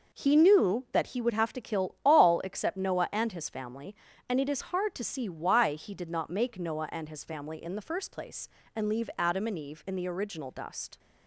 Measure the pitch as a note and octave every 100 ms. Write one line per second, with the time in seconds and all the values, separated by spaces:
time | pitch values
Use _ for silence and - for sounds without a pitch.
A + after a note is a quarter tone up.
0 | _ - C#4 D4+ E4+ G4+ G3 A3 B3+ F3
1 | - B3 A#3 G#3+ A3+ B3+ - G3+ F#3+ _
2 | C4+ D#4+ F3+ E3+ F#3 - F#3 F#3+ F#3+ F3+
3 | F3 G#3+ A3+ F3+ - - B2 B2+ D3+ -
4 | - - - B3+ C4+ C#4 - F4+ G#4 -
5 | - - A3+ E3 E3+ A3+ F#3 D3+ - F#3
6 | E3+ E3 D3+ F3+ B3 E3+ E3+ D#3 D#3 D#3+
7 | D#3 D3+ - D#3 D3 D#3 E3+ G3+ - F4
8 | - - G#2 - - _ _ - G#3+ A3+
9 | A3+ - F3 F3+ A3+ F3+ C#3+ D3+ - F#3
10 | F3+ F3 G3+ E3 C#3 - A#2 - - -
11 | _ _